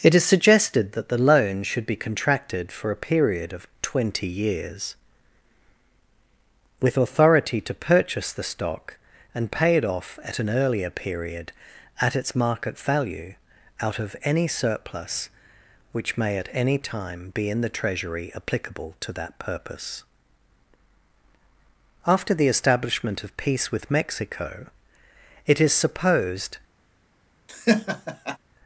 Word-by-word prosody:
It 170 - +9
is 175 -1 +8
suggested 195 - +6
that - - -6
the 120 0 +1
loan 125 -9 +6
should 110 +3 -2
be 115 - -2
contracted 110 -4 -1
for 110 - -5
a 105 - -5
period 95 - +1
of 90 - -12 0.2
twenty 110 -6 -1
years, 100 +3 -4 1.9
with 130 0 +2
authority 135 -1 +5
to - - -6
purchase 175 +2 +2
the - - -8
stock - - -6 0.4
and 115 -3 -3
pay 170 +2 +4
it 160 - +3
off 90 -2 -5
at - - -6
an 105 - -1
earlier 120 -6 +1
period 85 -2 -7 0.5
at - - +2
its - - -2
market 120 -1 -1
value 130 - -2 0.4
out 110 0 -3
of 105 -2 -6
any 160 +3 +2
surplus 115 -7 -3 0.6
which 115 +1 -3
may 105 -3 0
at 95 -1 -5
any 130 +2 +1
time 90 -8 -8
be 105 -1 -1
in 105 +3 -2
the 115 - -1
Treasury 85 -5 -4
applicable - - -6
to - - -5
that - - -9
purpose. - - -8 2.0
After 190 +3 +4
the 155 -6 +3
establishment 120 -4 +2
of 105 - -14
peace 135 -3 -1
with - - -5
Mexico, - - -3 0.8
it 145 +1 +5
is 155 -2 +7
supposed 155 - +1
115 Hz, 125 wpm, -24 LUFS, 100-145 Hz, 2.0 s, It